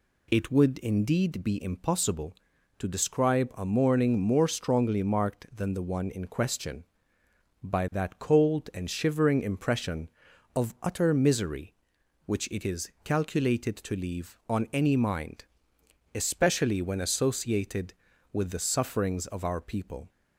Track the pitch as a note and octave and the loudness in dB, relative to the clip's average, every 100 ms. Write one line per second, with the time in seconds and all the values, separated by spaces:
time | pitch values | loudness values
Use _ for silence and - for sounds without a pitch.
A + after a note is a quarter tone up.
0 | _ _ _ A2+ - C3 C#3+ C3 A#2 G#2 | _ _ _ 0 4 4 4 2 0 0
1 | G#2+ E3+ F#3 G2 G2 G2+ F#2+ F#2 - F3 | 2 2 2 -2 -2 -2 -4 -4 -2 0
2 | - E2 D2+ - _ _ _ _ G2+ F#2+ | 0 -2 -8 -12 _ _ _ _ -6 -4
3 | - - B2+ B2+ B2+ - F#2+ A2 C3+ B2+ | -4 2 2 4 0 -4 0 2 4 4
4 | B2 A#2 G2 C3+ D#3+ - - B2 A#2 G#2 | 4 2 4 4 2 0 0 2 2 0
5 | G2 G#2 G2+ - - G#2+ G2 F#2+ F2+ F#2 | 2 2 0 -4 -20 -6 -4 -2 -4 -4
6 | F#2+ F#2 F2+ - B2 - - C#2 - _ | -4 -6 -8 -4 -2 -4 -8 -10 -14 _
7 | _ _ _ _ _ _ F#2+ F#2+ F#2 G2 | _ _ _ _ _ _ -4 -2 0 -2
8 | F#2 - - D3+ D3+ D#3 - F3 - - | -4 -6 4 4 4 0 -6 -8 -6 -2
9 | D#3+ D3+ D3+ C#3 G#2 F#2+ - A#2+ - D#2+ | -2 2 2 2 0 -4 -2 -2 -2 -6
10 | E2 _ _ - _ - A#2 - F3+ F3+ | -8 _ _ -20 _ -2 -2 -4 -8 0
11 | E3+ D3 C#3 A#2+ F2+ C#2 D2 _ _ _ | 2 4 4 4 -2 -6 -10 _ _ _
12 | _ _ - G2+ - F2 G2 E2+ - _ | _ _ -4 -4 -2 -4 -4 -6 -8 _
13 | - D3+ D3+ D#3 C3 A#2 A#2+ G#2+ - G2 | -2 0 0 0 0 0 -2 -6 -6 -4
14 | F2+ F2 F2 - - A2 A2+ C#3 D3 C3+ | -4 -4 -8 -16 -2 -2 0 2 4 4
15 | A2+ F2 D2+ - - _ _ _ _ _ | 2 0 -6 -14 -20 _ _ _ _ _
16 | _ G#2+ - - F3 - C3 G2 F2+ F#2+ | _ -6 -4 2 2 4 0 0 0 -2
17 | F2+ - C3 C3 A#2+ G#2+ F#2+ G2+ F#2 - | -2 0 0 0 -2 -2 0 -6 -8 -14
18 | _ _ _ G#2 F#2 F2+ - - B2+ A2 | _ _ _ -4 -2 -2 -2 -2 0 0
19 | G2 F#2 - G2 F2+ F2 - G2+ - C2+ | 0 -2 -6 -6 -4 -4 -4 -8 -8 -14
20 | - _ _ | -14 _ _